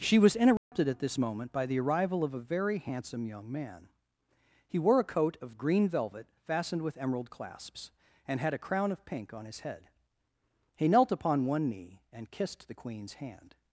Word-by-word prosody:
She 220 - +6
was 210 -1 +9
interrupted 230 - +4
at 130 -2 0
this 135 0 -3
moment 120 -1 -2
by 130 -2 -2
the 130 0 0
arrival 175 +5 +1
of 145 -3 -1
a 130 - -6
very 190 - -1
handsome 125 -5 -7
young 105 +1 -12
man. 110 - -9 0.8
He 180 - -3
wore 230 +10 +6
a - - -2
coat 160 -1 0
of 120 -3 -13
green 180 - +3
velvet 110 - -4 0.2
fastened 165 +1 -2
with 155 -2 -4
emerald 130 -2 -4
clasps, - - -12 0.3
and 135 -1 -3
had 155 +1 -1
a - - -5
crown 195 +1 -1
of 175 - -11
pink 105 0 -9
on 110 -1 -11
his 110 +1 -12
head. - - -10 0.9
He 155 - +2
knelt 240 +7 +7
upon 150 -8 +1
one 150 0 +1
knee 95 -3 -11
and 115 -1 -14
kissed 195 -3 -6
the - - -12
Queen's 105 -4 -11
hand. 140 -5 -14
140 Hz, 195 wpm, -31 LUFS, 120-175 Hz, 0.9 s, was